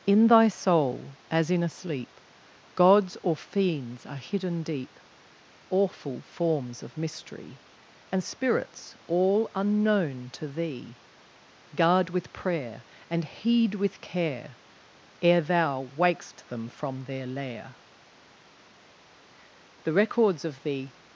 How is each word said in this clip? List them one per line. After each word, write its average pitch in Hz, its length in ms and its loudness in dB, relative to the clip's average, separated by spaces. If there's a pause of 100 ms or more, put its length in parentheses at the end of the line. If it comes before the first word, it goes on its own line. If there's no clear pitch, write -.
"In 208 200 6
thy 226 200 8
soul, 139 680 0 (120)
as 160 220 0
in 175 100 2
a 170 80 0
sleep, 147 500 -8 (540)
Gods 185 480 4
or 165 140 0
fiends 147 720 -2
are 139 80 -10
hidden 170 480 -4
deep, 147 360 -6 (720)
Awful 180 520 -2
forms 143 600 -2
of 131 160 -12
mystery, - 640 -8 (500)
And 190 120 0
spirits, - 840 -4
all 190 480 2
unknown 196 800 0
to - 140 -8
thee: 139 540 -8 (760)
Guard 175 340 4
with 175 240 -6
prayer, 123 500 -6 (280)
and 170 140 0
heed 226 500 0
with 196 260 -2
care, 135 560 -4 (640)
Ere 175 200 6
thou 147 540 0
wak'st - 520 0
them 117 200 -6
from 131 340 -8
their 135 260 -8
lair!" 127 480 -10 (2000)
The 160 100 -2
records 208 500 2
of 147 200 -8
the 139 280 -4 (240)